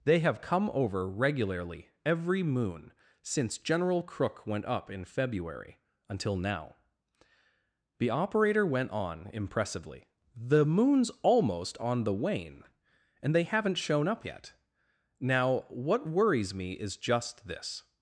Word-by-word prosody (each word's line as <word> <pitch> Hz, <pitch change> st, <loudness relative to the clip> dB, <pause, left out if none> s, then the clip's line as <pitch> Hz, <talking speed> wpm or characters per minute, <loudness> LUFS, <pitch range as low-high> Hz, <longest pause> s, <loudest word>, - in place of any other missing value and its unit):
They 160 Hz, +4 st, +6 dB
have 160 Hz, -3 st, +1 dB
come 185 Hz, +5 st, +1 dB
over 100 Hz, -9 st, 0 dB
regularly 95 Hz, -, -2 dB, 0.2 s
every 170 Hz, +4 st, +1 dB
moon, 120 Hz, -, -2 dB, 0.3 s
since 110 Hz, -, -2 dB
General 175 Hz, +2 st, +1 dB
Crook 175 Hz, -, -4 dB
went 105 Hz, -1 st, -3 dB
up 125 Hz, -2 st, -3 dB
in 95 Hz, -2 st, -9 dB
February, 95 Hz, -6 st, -5 dB, 0.3 s
until 100 Hz, +1 st, -3 dB
now." 90 Hz, -6 st, -4 dB, 1.3 s
The 120 Hz, -, +2 dB
operator 210 Hz, +6 st, +3 dB
went 130 Hz, -6 st, 0 dB
on 90 Hz, -3 st, -6 dB
impressively: 105 Hz, -4 st, -5 dB, 0.3 s
"The 145 Hz, +6 st, +5 dB
moon's 235 Hz, -, +5 dB
almost 95 Hz, -, +3 dB
on 120 Hz, 0 st, -1 dB
the 105 Hz, -, +1 dB
wane, 80 Hz, -6 st, -3 dB, 0.6 s
and 150 Hz, +5 st, 0 dB
they 170 Hz, -, +6 dB
haven't 190 Hz, 0 st, +1 dB
shown 150 Hz, +1 st, +2 dB
up 220 Hz, +2 st, -2 dB
yet. -, -, -12 dB, 0.7 s
Now, 130 Hz, 0 st, +2 dB
what 160 Hz, -, -1 dB
worries 160 Hz, -, +2 dB
me 95 Hz, -1 st, -6 dB
is 100 Hz, -2 st, -7 dB
just 120 Hz, 0 st, -2 dB
this. -, -, -8 dB
125 Hz, 135 wpm, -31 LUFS, -, 1.3 s, They